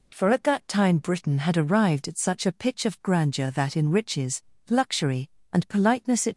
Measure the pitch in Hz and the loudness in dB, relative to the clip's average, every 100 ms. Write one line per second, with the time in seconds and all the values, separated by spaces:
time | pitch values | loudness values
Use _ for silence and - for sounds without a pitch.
0 | _ - 190 247 294 285 - 202 196 170 | _ -2 0 2 0 -2 -2 2 4 2
1 | 160 180 - 139 151 170 151 214 202 143 | 0 -4 -2 -2 0 0 2 2 2 0
2 | - - - 180 190 - 247 - 226 - | -4 -6 -4 -2 -4 -2 -6 -2 -6 -4
3 | - 180 151 135 135 135 139 165 151 190 | 0 2 2 0 -4 -2 -2 0 0 0
4 | 214 151 131 - - - - 240 262 - | -2 -6 -4 -6 -12 -20 -2 0 0 -2
5 | 151 131 135 - _ 180 - 202 202 247 | -2 -2 -6 -16 _ -2 0 2 2 2
6 | - 233 226 | 0 0 0